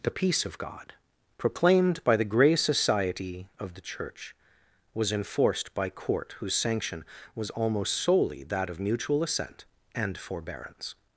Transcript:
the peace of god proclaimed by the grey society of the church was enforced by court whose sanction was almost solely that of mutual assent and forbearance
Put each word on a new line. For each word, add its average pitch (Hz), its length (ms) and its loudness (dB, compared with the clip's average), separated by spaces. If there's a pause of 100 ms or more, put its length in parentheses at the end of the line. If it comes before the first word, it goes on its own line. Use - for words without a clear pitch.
the - 60 2
peace - 360 0
of 90 120 -8
god - 380 -12 (420)
proclaimed 180 680 4
by 113 120 6
the 107 80 2
grey 127 320 6
society 95 1000 0
of 92 160 -8
the 95 80 -16
church - 540 -12 (580)
was 107 180 0
enforced 104 640 2
by 95 160 0
court - 480 -4
whose - 160 -4
sanction 110 500 -2 (300)
was 107 160 -4
almost 110 460 0
solely 95 480 2
that 95 260 -2
of 85 100 -8
mutual 117 440 0
assent - 420 -6 (300)
and 101 200 -2
forbearance - 760 -10 (240)